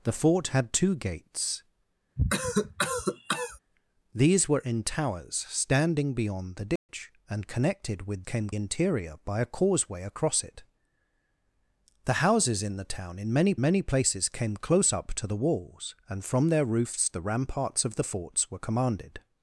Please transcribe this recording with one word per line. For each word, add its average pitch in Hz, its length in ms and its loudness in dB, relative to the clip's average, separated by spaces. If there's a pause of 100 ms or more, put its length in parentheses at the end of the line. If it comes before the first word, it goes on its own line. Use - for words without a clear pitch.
The 117 80 2
fort 160 360 2
had 127 260 0
two 190 240 2
gates. - 680 -6 (2500)
These 160 360 4
were 143 100 4
in 117 240 -2
towers 101 520 -4
standing 143 800 0
beyond 95 440 -4
the 101 80 -6
ditch, - 460 -6 (180)
and 104 180 -4
connected 113 580 -2
with 95 180 -6
came 107 340 -4
interior 104 600 -2 (100)
by 101 160 -2
a 120 60 0
causeway 170 560 0
across - 400 -2
it. - 200 -16 (1400)
The 127 160 2
houses 151 400 4
in 101 160 -4
the 95 80 -6
town 90 320 -8
in 107 160 -2
many 175 280 4
many 175 220 4
places 131 460 0
came 107 280 -2
close 180 340 4
up - 240 -4
to - 120 -4
the 104 100 -2
walls, 117 580 -4 (140)
and 98 160 -6
from 139 240 2
their 156 160 4
roofs 117 440 0
the 90 120 -6
ramparts 120 640 -2
of 117 120 -2
the 143 80 -2
forts - 460 -4
were 92 80 -10
commanded. 113 640 -2 (220)